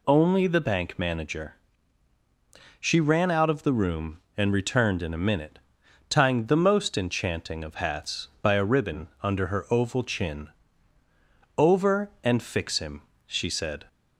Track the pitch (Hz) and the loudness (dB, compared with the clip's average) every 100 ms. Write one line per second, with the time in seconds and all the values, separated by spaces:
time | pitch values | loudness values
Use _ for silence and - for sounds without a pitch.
0 | - 147 170 190 185 170 147 95 85 - | 4 4 6 2 2 0 0 -2 -2 -4
1 | 87 82 78 80 76 _ _ _ _ _ | -2 -2 -6 -8 -10 _ _ _ _ _
2 | _ _ _ _ _ - - _ - 165 | _ _ _ _ _ -20 -20 _ 0 2
3 | 151 160 180 160 156 151 151 120 92 80 | 4 2 2 2 0 0 0 2 0 -2
4 | 80 80 _ - 101 98 95 131 110 90 | -6 -10 _ -2 0 0 0 2 2 0
5 | 85 82 98 98 76 - _ _ _ _ | -4 -2 -2 -2 -6 -16 _ _ _ _
6 | _ 151 131 123 110 156 185 208 202 - | _ 2 2 2 2 4 4 2 0 -4
7 | 90 - 95 85 - 80 78 - 85 76 | -4 -4 -4 -4 -6 -10 -8 -6 -4 -4
8 | - - - _ 107 101 98 135 98 82 | -8 -12 -14 _ 0 2 2 0 0 -8
9 | 82 _ 104 98 90 98 - 120 117 127 | -12 _ -2 -2 -2 -4 0 0 0 -4
10 | 120 - 90 73 76 _ _ _ _ _ | -6 -6 -6 -6 -12 _ _ _ _ _
11 | _ _ _ _ _ - 156 190 196 202 | _ _ _ _ _ 2 4 4 2 0
12 | 208 _ 120 120 - 104 - - 76 73 | -4 _ 0 0 0 -4 -2 -6 -6 -12
13 | _ _ _ - 87 - 80 71 - _ | _ _ _ -6 -4 -4 -6 -8 -14 _
14 | _ | _